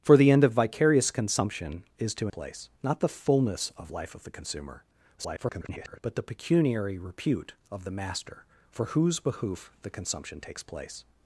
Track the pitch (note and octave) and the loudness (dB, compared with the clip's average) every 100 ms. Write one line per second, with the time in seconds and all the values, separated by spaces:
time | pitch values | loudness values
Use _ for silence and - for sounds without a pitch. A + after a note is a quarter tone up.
0 | - C#3+ C#3 C#3 C#3 A2+ A#2 - D#3 C#3+ | 8 8 10 8 6 4 0 4 6 6
1 | - - G#2+ - G2+ - D#2+ E2+ - _ | 4 -2 -2 0 0 -2 -8 -8 -12 _
2 | A2+ - G#2 E2+ C#2 - - _ B2+ D3+ | -6 -4 -6 -6 -14 -14 -20 _ -4 0
3 | F3 - - C#3 A#2+ - - - D#2+ D#2+ | -2 0 2 4 2 -2 -8 -10 -12 -10
4 | E2 - - - D#2 D2+ C#2+ C2+ _ _ | -10 -12 -16 -14 -12 -10 -10 -16 _ _
5 | _ _ E2+ D#2+ A#2 G2 - - - - | _ _ -10 -6 -6 -6 -10 -12 -14 -10
6 | A#2 - - A2+ - E3+ D3 A2+ G2+ F#2 | -6 -6 -8 -14 2 2 4 0 -4 -6
7 | F#2 - D#3 G#2 - - _ G2+ F#2 G2 | -10 -6 -2 -2 -4 -20 _ -12 -8 -8
8 | F#2+ E2 - - _ _ _ - A2+ D3+ | -8 -8 -12 -20 _ _ _ -6 -2 2
9 | E3+ D#3+ C#3+ - G#2 F2+ - _ G#2 - | 2 0 -4 -4 -6 -8 -12 _ -14 -10
10 | F#2 D#2 - D2 - - - D2+ C2 - | -8 -10 -10 -14 -14 -16 -12 -12 -12 -16
11 | _ _ | _ _